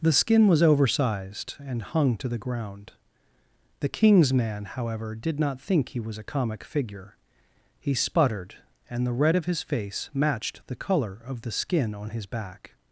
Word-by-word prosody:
The 160 - +5
Skin 220 +8 +6
was 170 -4 +6
oversized 125 -10 +2
and 130 -5 -6
hung 140 -3 +1
to 130 - -5
the 120 -1 -4
ground. 105 -4 -7 0.9
The 140 - 0
King's 190 -11 +6
man, 110 -5 0
however, 110 0 -5
did 145 +7 -4
not 140 -4 -1
think 150 -4 +1
he 125 - -5
was 110 -2 -6
a 110 - -10
comic 115 -4 -3
figure. 100 -9 -6 0.6
He 140 - -1
sputtered, 120 - +1 0.3
and 120 +1 -2
the 125 - -1
red 155 +7 +4
of 180 - +1
his 175 -2 -1
face 105 -9 -4
matched 140 -4 -1
the 125 - -6
color 120 - -1
of 130 -3 -7
the 120 - -6
skin 115 - -1
on 105 +1 -8
his 110 -3 -7
back. 100 -5 -9
125 Hz, 175 wpm, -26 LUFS, 110-150 Hz, 0.9 s, Skin